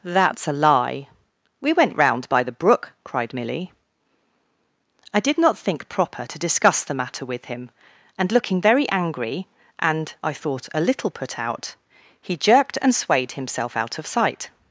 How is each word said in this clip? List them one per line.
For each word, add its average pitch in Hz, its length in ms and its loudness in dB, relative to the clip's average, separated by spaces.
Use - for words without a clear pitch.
'That's 180 440 0
a 151 60 -2
lie; 139 540 2
we 277 100 0
went 320 240 2
round 131 320 2
by 127 140 4
the 123 100 -4
brook,' - 420 2
cried 120 320 -6
Milly. 127 360 -6
I 208 60 4
did 269 180 0
not 330 220 2
think - 300 -4
proper - 360 -4
to 127 160 -12
discuss - 460 2
the - 80 -6
matter 131 320 -6
with 123 200 -8
him; 123 240 -10
and 185 140 0
looking 202 300 2
very 220 260 4
angry, 165 640 -4
and, 160 460 -2
I 151 120 -4
thought, 135 400 -6
a 156 60 0
little 202 280 0
put - 300 -8
out, - 380 -8
he 175 160 -6
jerked 254 460 4
and 254 120 4
swayed 131 360 0
himself 123 440 -6
out 113 220 -4
of 156 100 -10
sight. - 440 -2